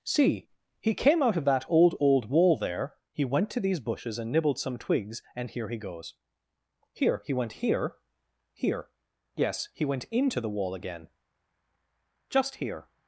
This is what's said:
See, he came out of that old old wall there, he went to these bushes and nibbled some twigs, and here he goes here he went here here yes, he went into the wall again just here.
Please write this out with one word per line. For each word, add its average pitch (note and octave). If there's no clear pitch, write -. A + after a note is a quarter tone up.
See, E3+
he A3
came D#4+
out A3+
of C#3+
that C3+
old E3+
old C3+
wall D#3+
there, G2+
he D3
went C#3+
to -
these F#3+
bushes A2
and A2+
nibbled D3+
some B2+
twigs, A#2
and A#2
here A2
he A#2
goes F2+
here B2
he C#3
went A#2+
here D3+
here B2+
yes, A#2
he -
went C#3
into B3
the A2
wall G2
again E2+
just C4
here. F2